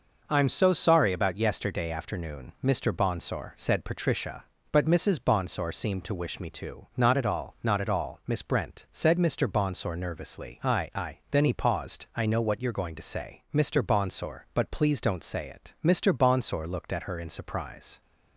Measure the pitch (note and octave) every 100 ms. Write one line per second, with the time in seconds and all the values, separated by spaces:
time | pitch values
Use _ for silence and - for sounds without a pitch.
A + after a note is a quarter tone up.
0 | _ _ - D3 C#3 - F#3 F3+ - D#3+
1 | A2 F2 G2 F#2 A2 - G#2 F#2 E2 D#2+
2 | - F#2 E2 D2 D2+ - C3 C3+ A#2 E2+
3 | G2 F2 - E2 - - - G2 - -
4 | - A#2 - - - _ _ D3+ C#3 E3+
5 | - D3+ - G#2 F2+ - E2+ - A2 F#2+
6 | - F2+ F2 - F2 - D#2+ C2+ F#2+ -
7 | A#2+ C3 A#2+ E2+ B1+ _ A2+ G2+ G2+ F#2+
8 | D#2 - - A#2 - A#2+ C2+ - - -
9 | D#3+ E3+ E3+ - A#2 G#2+ F#2+ F2+ F#2+ E2+
10 | F2+ D2+ D#2 - C2+ - C3+ A2 E2 -
11 | E2 D2 _ C#3+ D3 G#2 B2 F#2 C#2+ -
12 | - - A2 A2+ A2 G#2 B2 G#2 F2 D#2+
13 | - F2 - - _ C#3+ D3 C#3+ G#2 G#2+
14 | F#2+ - E2 C2+ - - A2+ - D3+ C#3
15 | A2+ F#2 - F2+ C#2+ - - _ D#3 F3+
16 | G3+ C#3 B2+ B2+ - E2+ D#2+ F2 - F2
17 | - E2+ E2 - - A2 D#2 - - -
18 | _ _ _